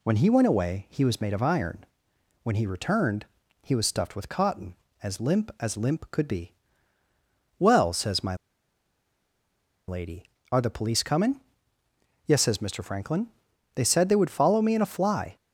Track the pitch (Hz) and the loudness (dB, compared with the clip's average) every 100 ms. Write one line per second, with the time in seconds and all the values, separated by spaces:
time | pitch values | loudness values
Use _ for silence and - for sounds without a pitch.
0 | - 110 180 254 247 110 87 95 - - | 2 2 4 6 4 4 0 -4 -8 0
1 | 131 110 107 98 131 170 85 - - _ | 0 0 -2 0 0 0 -2 -8 -18 _
2 | _ _ _ _ 120 104 107 92 - 226 | _ _ _ _ -4 -2 -2 -4 -2 0
3 | 143 104 - _ _ _ - 127 104 - | 2 -2 -6 _ _ _ -2 0 0 -2
4 | 90 - - - 196 - 90 - _ _ | -4 -8 -8 -2 -2 -2 -12 -16 _ _
5 | 104 95 120 202 214 - 113 101 120 156 | -8 -4 0 0 0 -6 -6 -2 -2 -2
6 | - - 147 92 85 _ _ _ _ _ | -4 -4 -2 -4 -8 _ _ _ _ _
7 | _ _ _ _ _ _ 190 240 87 90 | _ _ _ _ _ _ 4 6 4 -2
8 | 110 95 95 92 _ _ _ _ _ _ | -2 -2 -4 -8 _ _ _ _ _ _
9 | _ _ _ _ _ _ _ _ - 90 | _ _ _ _ _ _ _ _ -10 -8
10 | 85 85 _ _ _ 127 120 - 113 113 | -8 -12 _ _ _ 0 0 -4 -2 -2
11 | - 151 226 277 _ _ _ _ _ _ | 0 0 0 -2 _ _ _ _ _ _
12 | _ _ - 147 - 107 104 - 101 98 | _ _ 2 2 2 0 -4 -8 -6 -8
13 | - 165 233 _ _ _ _ - 156 170 | -4 -4 -4 _ _ _ _ -4 0 2
14 | 185 208 170 - 147 220 220 220 202 - | 2 2 2 2 2 4 2 0 -2 -2
15 | 196 180 85 - _ | -2 -2 -6 -12 _